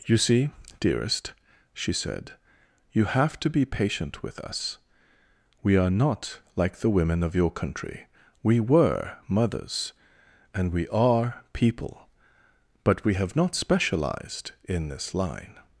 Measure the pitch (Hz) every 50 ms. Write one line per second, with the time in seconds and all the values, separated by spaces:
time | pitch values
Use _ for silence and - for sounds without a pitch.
0 | - - 117 113 - - 120 120 135 147 - - - - - _ - 92 64 57
1 | - - - - - - - _ _ _ _ _ _ _ _ - - - 90 -
2 | - - 50 50 - - - _ _ _ _ _ _ _ _ _ _ _ _ 113
3 | 107 - - 131 139 156 - - - 156 - 151 131 - - - 107 101 - -
4 | 85 73 - - - - - - - - - - - - - _ _ _ _ _
5 | _ _ _ _ _ _ _ _ _ _ _ _ - 101 98 95 92 92 92 104
6 | 131 151 110 - - - - - _ _ _ 92 87 90 - - - 117 101 92
7 | 80 82 85 85 85 82 90 90 87 82 - - - 73 - - - 50 - -
8 | - _ _ _ _ _ _ _ - 110 117 120 107 113 143 170 151 92 60 50
9 | - - - - _ - 95 104 117 104 - - - - - - - - - _
10 | _ _ _ _ _ _ _ _ _ _ - 98 92 87 82 85 82 - - 107
11 | 117 127 117 117 117 120 120 - _ _ _ - 120 117 113 - - - - -
12 | - _ _ _ _ _ _ _ _ _ _ _ _ _ _ _ _ 104 95 -
13 | - 110 98 95 98 90 - 147 175 180 - - - - 175 185 - - - 82
14 | 73 64 50 - - - - - - - - _ - - 92 85 78 73 69 65
15 | - - - 90 95 82 60 - - - - - - _ _ _